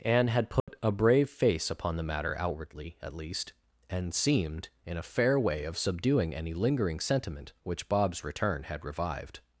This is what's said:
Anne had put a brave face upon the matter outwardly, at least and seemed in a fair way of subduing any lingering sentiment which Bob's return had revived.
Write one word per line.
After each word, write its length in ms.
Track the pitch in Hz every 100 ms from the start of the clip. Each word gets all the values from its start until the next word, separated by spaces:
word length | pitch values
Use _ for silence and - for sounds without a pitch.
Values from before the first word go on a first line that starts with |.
Anne 260 | 113 120 123
had 200 | 120 117
put 260 | - - -
a 100 | 110
brave 380 | 101 113 135 139
face 400 | - 127 82 -
upon 260 | 92 87
the 80 | 82
matter 320 | 80 76 78 78
outwardly, 600 | 87 76 80 73 80 -
at 140 | -
least 380 | 78 80 87 - _ _ _ -
and 200 | 92 90
seemed 560 | - 139 143 78 82 - _
in 100 | -
a 80 | 85
fair 340 | - - 120 139
way 280 | 107 76
of 120 | 76 90
subduing 560 | - 87 123 139 82
any 200 | 71 82
lingering 440 | 82 117 139 92 78
sentiment 540 | - 135 - 71 67 _
which 260 | 90 87 -
Bob's 340 | 101 101 -
return 400 | 73 - 104 76
had 220 | - 76
revived. 560 | 71 69 85 69 - - _ _